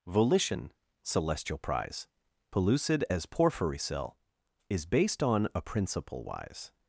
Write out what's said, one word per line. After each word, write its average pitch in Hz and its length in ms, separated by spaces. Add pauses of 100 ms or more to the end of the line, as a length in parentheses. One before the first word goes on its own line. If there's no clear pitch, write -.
"Volition, 113 640 (320)
celestial 78 560
prize, - 480 (440)
Pellucid 131 580
as 90 160
porphyry 90 540
cell, 69 380 (520)
Is 87 160
based 151 400
on 107 320
a 82 40
principle 82 640
wise." 50 520 (160)